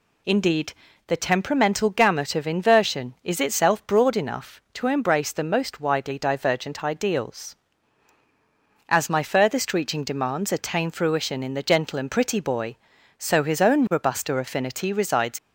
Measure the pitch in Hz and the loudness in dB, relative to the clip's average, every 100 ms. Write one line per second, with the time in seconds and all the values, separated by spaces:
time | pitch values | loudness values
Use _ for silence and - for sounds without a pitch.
0 | _ _ - 202 180 160 151 - _ _ | _ _ -2 2 2 0 -4 -12 _ _
1 | _ 165 - 185 - 285 208 202 214 190 | _ -4 0 0 0 2 2 2 -2 4
2 | 220 160 143 160 151 170 202 226 202 143 | 2 2 -2 -4 -2 0 4 4 4 -4
3 | 123 - - 175 277 - 165 208 - 208 | -8 -10 -6 -2 -2 2 2 2 2 2
4 | 254 226 131 120 - - _ - 247 285 | 4 0 -4 -8 -10 -20 _ -6 -2 0
5 | 202 151 147 - 156 220 269 - 147 139 | 2 0 0 -6 -2 -2 -2 -6 -2 -2
6 | 143 139 139 139 139 127 143 143 151 156 | -2 -2 -2 0 0 0 -4 -6 -6 -4
7 | 202 156 107 - - - _ _ _ _ | -2 -2 -4 -12 -18 -20 _ _ _ _
8 | _ _ _ _ _ _ _ _ - 165 | _ _ _ _ _ _ _ _ 0 0
9 | - 160 151 190 214 254 - 180 147 156 | 2 -2 2 4 4 4 -2 -2 -2 -6
10 | 139 139 127 143 202 165 - 175 165 - | -4 -4 -4 -2 -2 -4 -2 -2 -4 -2
11 | 165 156 - 131 131 135 147 165 156 143 | 0 0 -2 -6 -4 -6 2 2 2 -6
12 | 135 - 247 220 143 120 113 123 _ _ | -4 -2 0 -2 -2 -2 -4 -10 _ _
13 | _ _ - 160 147 156 196 294 240 160 | _ _ 0 2 2 4 4 4 2 2
14 | 135 - - 131 127 143 127 - 190 202 | 0 -2 -4 -4 -2 -6 -6 -4 -4 -2
15 | 196 127 117 - _ | 0 0 0 -6 _